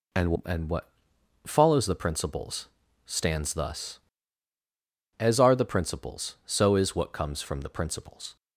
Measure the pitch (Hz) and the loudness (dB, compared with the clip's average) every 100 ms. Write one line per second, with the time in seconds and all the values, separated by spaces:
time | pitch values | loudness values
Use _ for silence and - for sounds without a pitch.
0 | _ 92 87 82 - 85 80 85 - _ | _ 0 0 0 -2 -4 -2 -4 -6 _
1 | _ _ _ _ - - 160 143 95 87 | _ _ _ _ -2 4 6 4 2 -2
2 | 87 78 80 - - - - _ _ _ | -2 -4 -6 -6 -8 -10 -12 _ _ _
3 | - - 85 78 76 78 65 - - - | -10 -4 -2 -2 -4 -4 -6 -8 -12 -16
4 | _ _ _ _ _ _ _ _ _ _ | _ _ _ _ _ _ _ _ _ _
5 | _ - 113 117 127 127 123 98 85 73 | _ 0 2 6 6 6 2 0 -2 -6
6 | - 50 - - - - 104 98 95 90 | -10 -10 -12 -12 -8 2 4 6 2 -2
7 | - - 76 71 - 71 69 - 82 - | -4 -4 -6 -6 -8 -8 -8 -6 -6 -6
8 | - - - - _ | -12 -18 -18 -18 _